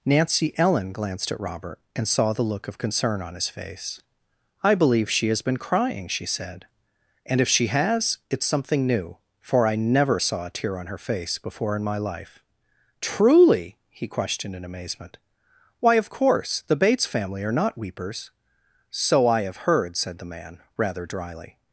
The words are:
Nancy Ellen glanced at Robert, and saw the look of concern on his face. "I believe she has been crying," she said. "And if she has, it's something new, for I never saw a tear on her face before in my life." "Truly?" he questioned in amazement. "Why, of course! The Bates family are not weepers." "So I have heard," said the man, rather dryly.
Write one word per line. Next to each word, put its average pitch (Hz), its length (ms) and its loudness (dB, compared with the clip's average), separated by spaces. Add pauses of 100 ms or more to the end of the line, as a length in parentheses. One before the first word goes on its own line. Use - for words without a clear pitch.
Nancy - 520 2
Ellen 131 360 2
glanced 98 380 -6
at 110 80 -4
Robert, 87 400 -8 (160)
and 110 120 -2
saw 110 260 2
the 120 80 -2
look 107 260 -2
of 101 120 -10
concern 107 420 -2
on 87 140 -10
his 85 140 -6
face. - 520 -12 (640)
"I 202 100 4
believe 123 380 4
she - 160 0
has 110 160 0
been 131 260 -4
crying," 185 380 0
she - 180 -6
said. 90 400 -8 (580)
"And 127 160 0
if 127 80 4
she - 200 2
has, 180 500 0 (140)
it's - 140 -2
something 139 420 0
new, 95 300 -2 (220)
for 120 280 2
I 110 80 0
never 120 440 4
saw 90 300 -2
a 90 40 -10
tear 98 260 -6
on 90 100 -8
her 95 100 -8
face 90 400 -6
before 104 380 -6
in 104 80 -4
my 104 140 -2
life." 92 460 -8 (580)
"Truly?" 220 760 6 (120)
he - 180 -8
questioned 95 480 -4
in 90 80 -10
amazement. 90 540 -12 (640)
"Why, 233 140 6
of 220 140 0
course! - 580 0
The 151 100 2
Bates 208 280 2
family 98 380 -4
are 107 80 -2
not 170 260 -2
weepers." 95 540 -10 (600)
"So 135 360 4
I 113 140 4
have 95 260 -6
heard," 101 300 0
said 90 220 -6
the 87 120 -12
man, 85 300 -14 (160)
rather 90 280 -2
dryly. 87 540 -10 (140)